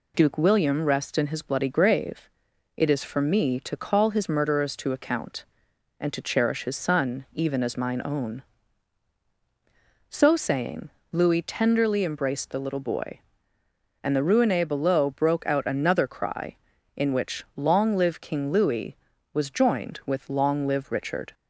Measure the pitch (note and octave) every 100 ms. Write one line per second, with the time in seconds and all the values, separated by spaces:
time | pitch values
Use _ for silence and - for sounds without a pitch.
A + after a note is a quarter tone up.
0 | _ - D#3 - E3+ G#3+ D3 C#3+ D#3 C#3
1 | - - D3 D3+ - C3+ C3+ D3 G3+ D#3+
2 | - - - _ _ _ _ - D#3 C#3+
3 | - C#3+ D3 G3+ C#3+ B2+ - - - G3+
4 | A3 G#3 G3 D3+ D3 D3 C#3+ - C3+ B2+
5 | - A#2+ - - - _ _ _ _ _
6 | D3 - - - A#2+ C3+ - C3 - F3+
7 | C3 B2+ - - E3 C3+ B2 B2+ B2 B2+
8 | - D3 A#2 B2 - _ _ _ _ _
9 | _ _ _ _ _ _ _ _ _ _
10 | _ - D4 E4 - C3+ A#2+ - D#3 _
11 | _ E3 F3 E3+ - - A3+ A3+ A3 G#3
12 | F3 D3+ C3+ C3+ - C3+ C3+ C3+ C3+ D#2+
13 | - - _ _ _ _ _ _ _ _
14 | C#3 C#3 D3 A3+ A#3 F3+ E3 C#3+ E3 F3
15 | C#3+ - D#3+ E3 - C#3+ - C3+ D#3 F3+
16 | C3+ - - - - - _ _ _ -
17 | C#3+ C3 - - - - C#3+ F#3 A3 G3
18 | F3+ E3 - D3 C#3 F3+ F3+ A#2 - -
19 | _ _ _ D3+ C#3 - B3+ B2+ - -
20 | - C3+ - C#3 C#3 D3 C#3 C#3 C#3 -
21 | - C2+ - _